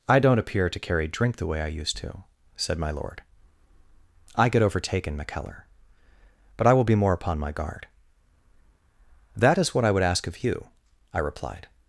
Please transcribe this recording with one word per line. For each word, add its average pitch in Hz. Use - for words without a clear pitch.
"I 127
don't 131
appear 92
to -
carry 80
drink 117
the 82
way 80
I 76
used 76
to," -
said -
my 78
lord. -
"I 117
get 117
overtaken, 90
Mackellar. -
But 110
I 123
will 131
be 110
more 98
upon 85
my 73
guard." -
"That 127
is 180
what 123
I 107
would 95
ask 90
of -
you," -
I 87
replied. 73